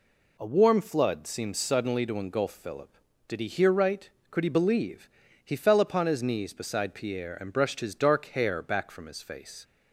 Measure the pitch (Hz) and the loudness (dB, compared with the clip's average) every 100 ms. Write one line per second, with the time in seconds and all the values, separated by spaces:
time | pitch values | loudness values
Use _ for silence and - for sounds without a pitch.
0 | _ _ _ _ 110 151 226 220 - 156 | _ _ _ _ -2 6 6 6 2 2
1 | 117 78 76 - 110 95 - 131 123 123 | 2 0 -8 -6 -6 -4 0 0 2 -2
2 | 120 104 95 110 98 - 87 69 69 _ | -2 -4 -2 -2 -2 -4 -12 -12 -14 _
3 | _ _ - 110 107 - 185 190 190 196 | _ _ -10 -6 -6 2 2 4 0 -2
4 | - _ _ - 165 143 180 233 104 - | -12 _ _ -4 0 2 2 2 -2 -8
5 | - _ _ _ - 143 214 208 202 185 | -20 _ _ _ -8 0 4 4 4 0
6 | 170 139 123 113 95 - 95 113 101 - | 0 0 0 -2 -4 -10 -6 -4 -4 -6
7 | 107 95 85 87 95 127 135 - 113 - | -6 -6 -8 -10 -4 0 0 -2 -8 0
8 | 143 147 - 135 113 85 - 101 - - | 2 2 -2 -2 0 -2 -2 -4 -4 -16
9 | 80 - - 69 - - - _ _ | -14 -14 -14 -16 -16 -20 -20 _ _